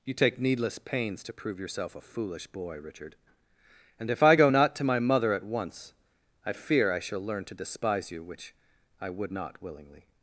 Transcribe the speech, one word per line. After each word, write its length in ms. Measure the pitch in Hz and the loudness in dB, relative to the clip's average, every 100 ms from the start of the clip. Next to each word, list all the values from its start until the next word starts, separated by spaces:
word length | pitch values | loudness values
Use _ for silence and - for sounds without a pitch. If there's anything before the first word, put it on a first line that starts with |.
'You 100 | - | -8
take 260 | 123 127 - | 2 2 4
needless 400 | 131 127 113 - | 0 0 -2 -4
pains 420 | - 131 110 95 | -6 -4 -4 -6
to 100 | - | -12
prove 260 | - 107 92 | -8 -8 -6
yourself 360 | 92 - 87 | -8 -6 -8
a 60 | - | -10
foolish 460 | - - 104 82 - | -10 -6 -6 -8 -10
boy, 300 | 98 87 76 | -10 -8 -8
Richard; 380 | 76 - 78 - _ _ _ _ _ - _ _ | -12 -14 -16 -18 _ _ _ _ _ -20 _ _
and 100 | 113 | -4
if 140 | 120 | 6
I 120 | 151 | 8
go 160 | 160 143 | 10 8
not 280 | 135 143 | 8 4
to 100 | - | 2
my 140 | 139 123 | 0 2
mother 340 | 120 131 113 | 4 4 4
at 100 | 98 | 0
once, 520 | 98 113 90 - - _ _ _ _ _ | -2 -6 -6 -10 -20 _ _ _ _ _
I 80 | - | -8
fear 400 | - - 147 101 | -8 0 2 4
I 60 | 90 | 0
shall 220 | - 98 | -4 -6
learn 240 | 101 101 | -6 -6
to 100 | 92 | -8
despise 560 | 95 95 - 113 101 92 | -10 -10 -4 -2 -2 -4
you 120 | 85 | -12
which 320 | 85 82 - _ _ _ _ _ | -12 -14 -16 _ _ _ _ _
I 80 | 92 | -10
would 240 | 92 98 | -6 -6
not 320 | 95 82 - | -6 -8 -10
willingly.' 460 | 92 76 71 73 _ _ | -14 -14 -16 -20 _ _